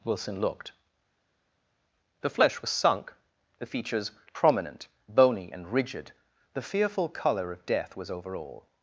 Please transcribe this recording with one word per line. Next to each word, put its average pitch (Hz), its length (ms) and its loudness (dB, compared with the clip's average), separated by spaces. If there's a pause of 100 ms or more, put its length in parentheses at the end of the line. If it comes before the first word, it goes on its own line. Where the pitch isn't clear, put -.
Wilson 101 380 -4
looked. - 300 -2 (1500)
The 147 100 -2
flesh - 300 4
was - 100 -10
sunk, - 460 0 (460)
the 120 60 -8
features 110 440 -4 (220)
prominent, 101 560 2 (200)
bony, 110 440 4
and 87 160 -12
rigid. 117 440 -2 (420)
The 127 80 -4
fearful 196 460 0
colour 98 440 -2
of - 140 -12
death 104 320 -2
was 92 120 -8
over 92 280 -6
all. 69 320 -12 (140)